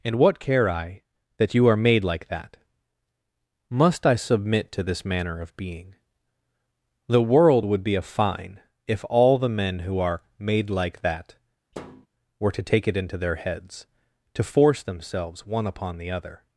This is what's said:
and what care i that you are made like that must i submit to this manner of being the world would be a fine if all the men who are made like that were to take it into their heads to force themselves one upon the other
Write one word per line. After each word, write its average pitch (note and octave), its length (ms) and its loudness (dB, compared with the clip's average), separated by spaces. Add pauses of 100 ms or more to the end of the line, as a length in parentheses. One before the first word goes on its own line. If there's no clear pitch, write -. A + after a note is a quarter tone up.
and A2+ 140 -2
what F3 220 4
care C3 300 0
i E2+ 340 -8 (340)
that A2 160 0
you A#2+ 140 6
are A2 100 6
made A2+ 280 4
like E2+ 240 -4
that - 280 -10 (1120)
must D3 380 2
i C3 100 6
submit G#2+ 560 0
to G2+ 100 -4
this F2+ 220 -4
manner F2+ 360 -4
of E2 160 -12
being F#2 380 -12 (1120)
the A#2+ 140 4
world B2+ 440 4
would G2+ 180 -2
be G2+ 140 -2
a F2+ 60 -2
fine F#2+ 580 -4 (260)
if A2 240 -4
all B2+ 280 6
the B2+ 100 -2
men G2 320 -2
who F#2+ 180 -4
are F2 240 -2 (160)
made G#2 320 -2
like F#2 300 -4
that D#2+ 340 -6 (1040)
were G#2 120 -2
to - 100 -6
take G#2+ 260 0
it G2 100 -2
into F#2+ 200 -6
their F2 200 -4
heads F2+ 500 -10 (480)
to A#2 80 -2
force C#3+ 400 2
themselves F2 640 -10
one A2 180 -4
upon F#2 320 -8
the E2+ 140 -10
other E2+ 320 -10 (140)